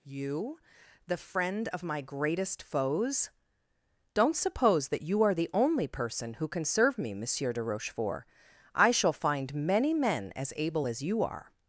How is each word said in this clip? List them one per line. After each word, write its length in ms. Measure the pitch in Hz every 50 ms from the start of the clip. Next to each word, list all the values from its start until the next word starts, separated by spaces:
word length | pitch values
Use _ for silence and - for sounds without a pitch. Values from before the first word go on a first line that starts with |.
| _
"You? 560 | 139 135 139 139 139 143 156 208 262 320 330 _ _ - - - - - _ _
the 100 | - 175
friend 500 | 170 - - - 190 180 180 196 214 226 -
of 140 | - 165 175
my 180 | 170 151 147
greatest 640 | 135 127 139 139 147 151 165 180 190 185 - - -
foes? 680 | - - 143 135 131 143 175 226 269 269 - - - _ _ _ _ _ _ _ _ _ _ _ _ _ _ _ _ _
Don't 220 | 208 220 302 320
suppose 540 | - - 381 - - 262 220 185 156 139 -
that 120 | 151 -
you 200 | - 156 196 208
are 120 | 220 208 185
the 160 | 160 165 - -
only 340 | 190 247 311 339 269 156
person 480 | 131 - - 123 113 - - 120 117 113
who 120 | - 156
can 180 | 156 - 180 156
serve 320 | - - 226 226 277 262
me, 160 | - - 113 101
Monsieur 400 | 98 110 - - - 143 123 117
de 80 | 120
Rochefort. 640 | 113 113 104 107 - - - - 113 98 - 71 - _ _ _ _ - - - - - _
I 180 | - 185 233
shall 220 | 240 - - 175 151
find 400 | - - 151 147 139 135 131 139
many 400 | 147 147 165 190 214 262 302 320
men 380 | 320 277 233 160 117 98 95 -
as 180 | - 139 - -
able 320 | - 156 160 156 156 139
as 160 | 123 117 113
you 200 | 131 170 214 226
are." 300 | 165 - - - - - _ _ _